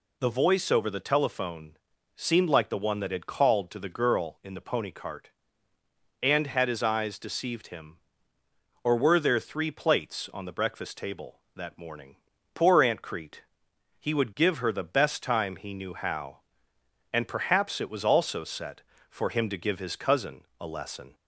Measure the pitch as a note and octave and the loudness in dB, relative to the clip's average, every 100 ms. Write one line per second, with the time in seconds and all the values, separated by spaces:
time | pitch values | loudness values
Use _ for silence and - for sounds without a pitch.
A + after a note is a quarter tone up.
0 | _ _ B2+ A2+ E3 F#3+ - A#2+ G#2 G2 | _ _ -2 2 2 2 2 2 2 -6
1 | - C#3+ C#3 - F#2 E2 D#2 _ _ _ | 2 2 2 -2 -6 -6 -14 _ _ _
2 | _ - - E3+ F3+ C3+ A2 G#2 G#2+ G#2 | _ -10 2 4 6 4 4 -2 0 -2
3 | G2 F#2 - - C3+ G#2+ F2+ G2+ F#2 F2 | -2 -4 -6 2 4 4 -2 -8 -8 -2
4 | A#2+ G#2 E2 - G2 F#2 - B2 G2+ - | 2 2 -2 -8 -12 -12 -6 -4 -4 -8
5 | E2 D2+ _ _ _ _ _ _ _ _ | -10 -10 _ _ _ _ _ _ _ _
6 | _ _ C3 D3 C#3+ C3 B2+ A#2 A2+ A2 | _ _ 0 0 0 0 0 2 0 0
7 | G#2+ G2+ G#2+ - B2+ A#2 - E2+ D#2 D#2+ | -2 -6 -10 -8 -6 -8 -10 -14 -14 -20
8 | _ _ _ _ _ _ _ _ A#2+ A#2+ | _ _ _ _ _ _ _ _ 2 4
9 | C#3+ E3+ C#3+ A#2+ - D3+ D#3 - D#3+ B2 | 6 6 4 2 0 -6 -6 -2 2 2
10 | D#2 - - - F2+ F2 A2 - F#2 - | 2 -10 -10 -8 -8 -2 -2 -2 -12 -8
11 | G2+ F2 C#2 _ _ - F2 - E2 D2+ | -8 -8 -12 _ _ -12 -12 -10 -12 -12
12 | C#2 - _ _ _ - E3+ F3 B2+ A2 | -14 -20 _ _ _ 2 6 6 6 0
13 | - F#2 D#2 - _ _ _ _ _ _ | -6 -8 -8 -18 _ _ _ _ _ _
14 | D3 D3+ A#2+ G2+ E3+ D3 A#2 G2 E2+ C3+ | -2 0 0 2 2 2 -2 -2 -2 2
15 | D3 - - A#2 G2 F2+ G2+ G2 F#2+ F2 | 2 0 0 0 0 -6 -10 -8 -8 -6
16 | F#2+ D#2 C#2 - _ _ _ _ _ _ | -4 -4 -6 -16 _ _ _ _ _ _
17 | _ A#2+ A#2 G#2+ - F#3 G3+ - G#2+ G#2 | _ -2 -2 -4 0 0 0 -4 -6 -2
18 | G#2+ D3+ D#3+ F2+ D#2+ - D#2 - _ _ | 4 4 2 -6 -8 -8 -10 -12 _ _
19 | _ - G#2 A#2 A2+ F#2+ G#2 F#2 F2+ - | _ -4 -2 0 -2 -2 -2 -2 -6 -4
20 | - C#3 F#2+ C2+ _ _ E2 D#2 C#2 - | 0 0 0 -12 _ _ -8 -8 -8 -12
21 | C2+ _ | -16 _